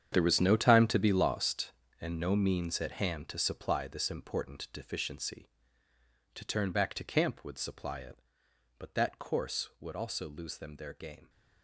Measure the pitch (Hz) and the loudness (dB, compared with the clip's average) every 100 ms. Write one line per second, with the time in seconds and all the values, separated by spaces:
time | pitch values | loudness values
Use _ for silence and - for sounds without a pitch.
0 | _ 92 85 - 92 110 - 117 113 110 | _ 4 4 4 6 6 8 8 8 4
1 | 104 95 76 64 - - - _ _ _ | 4 4 2 2 -4 -4 -10 _ _ _
2 | 85 82 87 101 98 90 85 - 80 - | -6 -2 0 2 2 2 -2 -4 -6 -2
3 | 98 80 76 - - - - 73 69 67 | -2 -2 -8 -4 -2 -2 -2 -2 -2 -6
4 | - 82 - 95 - 69 - - - 85 | -4 -6 -4 -4 -4 -10 -10 -12 -8 -6
5 | - 73 - - - _ _ _ _ _ | -6 -6 -8 -10 -18 _ _ _ _ _
6 | _ _ _ - - 107 98 95 98 - | _ _ _ -14 -2 0 2 2 0 -4
7 | 104 - 165 - 73 69 - - 78 69 | 0 2 2 -2 -10 -8 -10 -6 -8 -6
8 | 64 - _ _ _ _ _ _ - - | -10 -16 _ _ _ _ _ _ -6 0
9 | 117 - - 156 69 - - _ 82 82 | 0 -2 -4 -2 -2 -6 -8 _ -8 -6
10 | 113 - 82 73 85 - 76 73 76 73 | -6 -6 -8 -8 -10 -10 -12 -10 -12 -10
11 | 80 73 - _ _ _ | -12 -14 -20 _ _ _